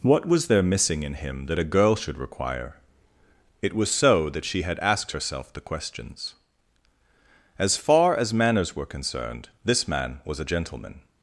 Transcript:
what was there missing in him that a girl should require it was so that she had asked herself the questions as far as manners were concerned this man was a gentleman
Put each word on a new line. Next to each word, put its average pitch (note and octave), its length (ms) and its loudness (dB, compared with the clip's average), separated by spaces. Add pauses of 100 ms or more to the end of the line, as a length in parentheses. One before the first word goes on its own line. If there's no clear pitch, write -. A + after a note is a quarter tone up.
what C#3 240 4
was E3+ 220 2
there G2+ 160 6
missing F2+ 400 2
in C#2+ 100 -6
him C2+ 320 -8
that D#2+ 140 -2
a E2+ 40 0
girl G2 320 4
should - 220 -8
require B1+ 600 -8 (840)
it G2+ 140 -2
was G#2+ 160 0
so F#2 400 4
that D#2 140 -6
she F2+ 180 -2
had E2+ 160 -4
asked G2+ 320 0
herself - 440 -8
the C#2+ 80 -12
questions - 720 -10 (1200)
as G2 180 0
far E3 400 4
as A2+ 160 -2
manners A2+ 440 2
were D2 100 -6
concerned A#1+ 600 -8 (160)
this - 240 0
man C2 360 -4
was D2+ 140 -6
a D2+ 60 -6
gentleman C2 560 -6 (220)